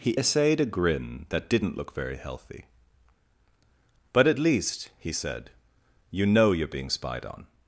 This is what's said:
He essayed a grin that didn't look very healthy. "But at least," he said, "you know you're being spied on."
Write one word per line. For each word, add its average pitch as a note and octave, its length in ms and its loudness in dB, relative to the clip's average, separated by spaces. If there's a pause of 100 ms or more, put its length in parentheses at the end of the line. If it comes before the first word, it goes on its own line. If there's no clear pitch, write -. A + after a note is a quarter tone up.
He - 180 0
essayed D3 440 2
a D3 40 2
grin D2+ 600 -2
that - 220 -4
didn't G#2 260 2
look D2 180 -8
very C2+ 220 -6
healthy. - 480 -14 (1500)
"But C3 160 6
at C3 100 0
least," D3 580 -2
he E2 140 -8
said, B1 400 -8 (580)
"you F#2+ 160 0
know G#2+ 280 6
you're D#2 160 -2
being C2+ 200 -8
spied B1 360 -8
on." - 220 -14 (200)